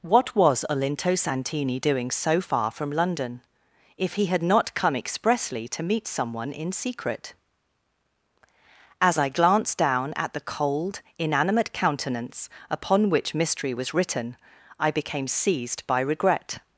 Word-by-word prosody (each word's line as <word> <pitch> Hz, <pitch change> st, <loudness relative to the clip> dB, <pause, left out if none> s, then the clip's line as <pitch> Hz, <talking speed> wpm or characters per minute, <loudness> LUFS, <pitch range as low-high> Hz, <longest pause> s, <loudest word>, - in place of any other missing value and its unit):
What 235 Hz, +8 st, +4 dB
was 155 Hz, -, +5 dB
Olinto 145 Hz, +5 st, 0 dB
Santini 130 Hz, -4 st, -1 dB
doing 130 Hz, -3 st, 0 dB
so 160 Hz, +5 st, +2 dB
far 110 Hz, -11 st, -1 dB
from 150 Hz, +4 st, -6 dB
London, 145 Hz, -6 st, -2 dB, 0.6 s
if 185 Hz, -1 st, -2 dB
he 205 Hz, 0 st, +1 dB
had 180 Hz, -1 st, +1 dB
not 195 Hz, +7 st, +3 dB
come -, -, +2 dB
expressly 170 Hz, -, -1 dB
to 160 Hz, -, -5 dB
meet 215 Hz, +5 st, -1 dB
someone 115 Hz, +2 st, -4 dB
in 155 Hz, +5 st, -5 dB
secret? 245 Hz, +5 st, -5 dB, 1.7 s
As 180 Hz, -3 st, +5 dB
I 145 Hz, -2 st, +3 dB
glanced 175 Hz, +9 st, +3 dB
down 135 Hz, -3 st, +1 dB
at -, -, -3 dB
the 150 Hz, -, -4 dB
cold, 150 Hz, +7 st, -3 dB, 0.2 s
inanimate 170 Hz, +8 st, +1 dB
countenance 130 Hz, -5 st, -2 dB, 0.2 s
upon 200 Hz, +2 st, +2 dB
which 160 Hz, -, +1 dB
mystery 155 Hz, -4 st, 0 dB
was 130 Hz, +3 st, -4 dB
written, 140 Hz, -9 st, -1 dB, 0.4 s
I 155 Hz, -, +3 dB
became 145 Hz, -3 st, -3 dB
seized 125 Hz, -4 st, 0 dB
by 125 Hz, -2 st, +2 dB
regret. 155 Hz, +7 st, 0 dB
155 Hz, 140 wpm, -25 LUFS, 130-185 Hz, 1.7 s, was